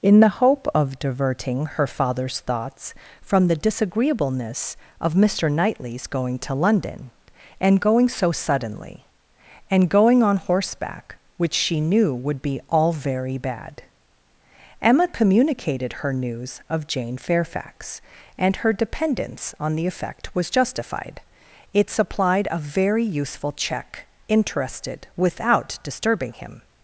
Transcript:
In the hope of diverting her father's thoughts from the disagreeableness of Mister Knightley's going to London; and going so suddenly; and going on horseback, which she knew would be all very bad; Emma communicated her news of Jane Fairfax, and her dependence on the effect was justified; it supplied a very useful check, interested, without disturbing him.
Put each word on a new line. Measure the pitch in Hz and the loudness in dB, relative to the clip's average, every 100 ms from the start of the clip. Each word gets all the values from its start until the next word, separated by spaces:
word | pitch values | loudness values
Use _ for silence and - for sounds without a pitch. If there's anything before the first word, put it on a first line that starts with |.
In | 202 208 | 8 8
the | 220 - | 8 6
hope | 254 285 - | 4 4 0
of | 151 139 135 | 0 0 -2
diverting | 139 127 135 123 - 123 151 - | -4 0 -2 -2 -4 -4 -4 -2
her | |
father's | 139 - 127 127 127 - | -2 0 -2 -2 -4 -6
thoughts | - 117 120 _ - - - - | -4 -4 -6 _ -18 -18 -20 -20
from | - 190 180 | 0 2 4
the | 160 | 2
disagreeableness | 220 - 196 208 277 247 139 131 113 - - - - - | 0 0 -2 0 0 0 0 -2 -4 -8 -10 -12 -20 -6
of | 165 170 | 0 4
Mister | 208 - 151 | 4 2 0
Knightley's | 147 196 - 123 120 - | 2 0 -2 -10 -10 -6
going | 135 127 127 | -4 -4 -6
to | - | -4
London; | 135 180 214 110 - 127 _ _ _ - - | 0 2 2 -2 -10 -16 _ _ _ -20 0
and | 196 196 | 2 4
going | 208 226 247 | 4 4 2
so | - 175 | 2 0
suddenly; | 165 - 139 117 101 - - _ _ _ _ - - - | 0 -2 -2 -2 -8 -12 -16 _ _ _ _ -20 -20 0
and | 190 180 | 2 4
going | 202 220 247 | 6 6 6
on | 220 196 | 4 2
horseback, | - 185 - - - 85 - - _ - | 0 -2 -2 -8 -10 -10 -16 -20 _ -4
which | 170 | -2
she | - - 160 | -2 -2 0
knew | 156 208 190 123 | 2 2 2 0
would | 135 139 | -4 -4
be | 143 135 - | -4 -6 0
all | 160 165 | 2 2
very | 160 139 131 131 131 | 0 -4 -4 -4 -4
bad; | 131 113 - - - _ _ _ _ _ _ _ - - | -6 -6 -12 -16 -20 _ _ _ _ _ _ _ -20 -2
Emma | 220 269 359 | 4 4 2
communicated | - 208 196 302 - - 131 127 | 2 4 6 4 0 -4 -4 -6
her | - 143 | -4 -2
news | 131 123 117 123 - _ | -2 -4 -6 -10 -14 _
of | 160 151 | -6 -4
Jane | 135 120 127 | -6 -4 -6
Fairfax, | - 170 165 - - _ - - - - - - | 0 0 0 -6 -8 _ -16 -16 -20 -20 -20 0
and | 185 190 | 0 2
her | 226 | 0
dependence | 202 220 - 320 247 104 110 - - | 0 -2 -2 -2 -2 -4 -8 -12 -6
on | 156 156 | -2 -2
the | 175 | -2
effect | - 110 - - | -4 -8 -8 -6
was | 180 175 | -4 0
justified; | 262 247 - - - - - _ _ - - - | 0 0 -2 -6 -8 -10 -16 _ _ -20 -20 -2
it | 202 196 | 0 2
supplied | - 202 - 185 185 202 | 0 0 2 2 2 0
a | 165 | -4
very | 147 190 190 220 | -2 0 2 0
useful | 226 151 143 - 147 | 0 -2 -4 -6 -8
check, | - - 123 - - - _ - | -6 -6 -6 -8 -20 -20 _ 0
interested, | 220 208 156 127 - - 120 - - | 2 2 -4 -6 -8 -10 -12 -12 0
without | - - 233 185 - - | 0 0 0 0 0 -12
disturbing | - - 220 214 120 | -10 -4 -2 -2 -4
him. | - 117 117 _ _ | -10 -16 -16 _ _